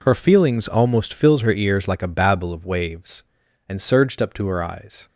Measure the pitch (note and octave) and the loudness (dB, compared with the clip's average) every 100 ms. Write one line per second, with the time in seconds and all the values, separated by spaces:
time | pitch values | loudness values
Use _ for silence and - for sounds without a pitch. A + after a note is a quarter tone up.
0 | - A#2+ - G3 D#3+ A#2 - A2 B2 A#2 | 0 2 4 4 4 0 -2 0 2 0
1 | - - D3+ D3 A2+ G2+ G2+ G2 G2 F#2 | -2 2 2 4 0 0 0 0 -2 -4
2 | F#2 E2+ F#2+ F#2+ F2 E2 F2+ F2+ E2+ E2 | -4 0 2 2 -4 -8 -6 -4 -4 -8
3 | - - _ _ _ _ - F#2+ - B2+ | -18 -20 _ _ _ _ -12 -10 0 2
4 | C3+ - A2 - G2 F2+ E2+ E2 - - | 2 -2 -6 -4 -4 -4 -6 -10 -18 -20
5 | - | -20